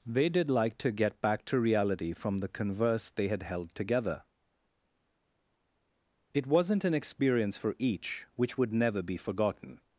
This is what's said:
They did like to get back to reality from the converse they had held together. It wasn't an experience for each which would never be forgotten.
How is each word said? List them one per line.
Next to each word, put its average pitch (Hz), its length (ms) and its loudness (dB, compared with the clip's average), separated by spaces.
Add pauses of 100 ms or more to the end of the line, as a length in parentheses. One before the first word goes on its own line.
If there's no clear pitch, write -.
They 127 240 0
did 170 200 0
like 117 300 2
to 127 120 0
get 104 300 0
back 107 240 0
to 131 140 0
reality 101 540 2
from 98 260 -2
the 98 80 -4
converse 110 600 -2
they 101 180 -2
had 98 160 -2
held 87 320 -8
together. 101 480 -2 (2000)
It 131 140 0
wasn't 175 380 4
an 175 80 2
experience 127 640 0
for 110 240 -2
each - 460 -2 (100)
which 123 220 -2
would 120 140 2
never 113 300 2
be 87 160 -4
forgotten. 98 640 -4 (160)